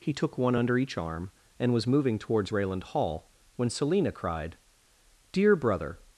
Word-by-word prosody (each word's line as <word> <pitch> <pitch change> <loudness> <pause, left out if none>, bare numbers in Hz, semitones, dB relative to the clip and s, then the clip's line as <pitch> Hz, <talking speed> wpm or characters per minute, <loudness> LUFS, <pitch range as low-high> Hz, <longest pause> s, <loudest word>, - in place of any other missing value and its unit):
He 155 - -2
took 155 +2 -3
one 125 -1 +2
under 120 +1 +3
each 135 +2 -2
arm, 80 +3 -6 0.3
and 125 0 +2
was 115 -1 +1
moving 130 -3 +3
towards 110 -2 -1
Rayland 95 -3 -2
Hall, - - -3 0.3
when 120 -1 0
Selina 155 - +1
cried, 80 -3 -6 0.8
'Dear 205 +2 +6
brother! 110 - -2
120 Hz, 165 wpm, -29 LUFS, 95-140 Hz, 0.8 s, Dear